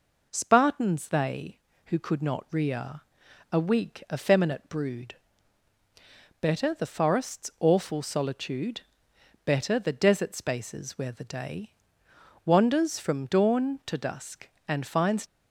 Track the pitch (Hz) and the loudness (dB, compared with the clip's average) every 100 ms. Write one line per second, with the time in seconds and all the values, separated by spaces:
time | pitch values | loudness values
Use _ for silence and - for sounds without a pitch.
0 | _ _ _ - - 233 285 - 226 160 | _ _ _ -10 6 6 6 0 -2 -2
1 | - 156 131 131 156 - _ _ - 165 | -2 -2 -2 -6 -12 -18 _ _ -6 -4
2 | - 151 147 127 - 160 151 123 131 147 | -2 -2 -2 -4 -4 -2 -2 -4 -8 -14
3 | _ _ _ - _ 165 170 226 185 - | _ _ _ -20 _ 0 2 0 0 -12
4 | - 151 - 196 170 139 _ 156 143 120 | -10 -6 4 4 4 -2 _ -6 -4 -6
5 | 120 - _ _ _ _ _ _ _ _ | -12 -18 _ _ _ _ _ _ _ _
6 | - - - _ 160 160 294 320 156 - | -20 -20 -20 _ -2 0 -2 -2 -6 0
7 | 156 214 254 - - _ 165 185 - 151 | 2 2 -2 -12 -16 _ 4 4 2 -8
8 | 143 151 139 135 - 131 202 233 _ _ | -4 -4 -4 -6 -6 -6 -6 -8 _ _
9 | _ _ _ _ - 135 - 214 196 139 | _ _ _ _ 0 0 2 -2 -2 4
10 | 196 196 180 - - 123 - - 135 - | 4 4 -2 -6 -6 -6 -8 -12 -12 -8
11 | 127 120 127 127 131 156 214 _ _ _ | -8 -8 -12 -10 -8 -10 -12 _ _ _
12 | _ - - _ - 170 233 285 320 - | _ -20 -20 _ 4 6 6 2 0 -2
13 | - 139 135 190 208 240 269 269 - 156 | -4 -4 2 4 4 2 -2 -6 -8 -6
14 | 131 135 - - - _ - 143 135 165 | -6 -10 -16 -18 -20 _ -6 -4 0 2
15 | 180 214 - _ _ | 2 0 -6 _ _